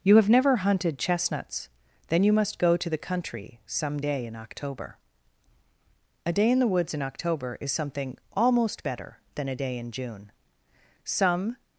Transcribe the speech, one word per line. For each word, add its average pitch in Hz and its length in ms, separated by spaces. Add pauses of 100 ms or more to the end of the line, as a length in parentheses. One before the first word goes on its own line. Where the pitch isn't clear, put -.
You 196 120
have 208 140
never 254 280
hunted 180 400
chestnuts? - 720 (400)
Then 175 140
you 208 100
must 214 240
go 170 180
to 170 140
the 156 80
country - 680
some 147 340
day 139 260
in 113 120
October. 113 600 (1300)
A 175 60
day 202 200
in 254 100
the 240 80
woods 175 260
in 147 80
October 139 560
is - 140
something 139 440 (160)
almost 240 520
better 120 360 (180)
than 135 120
a 131 80
day 127 220
in 120 160
June. 110 380 (760)
Some 190 520 (220)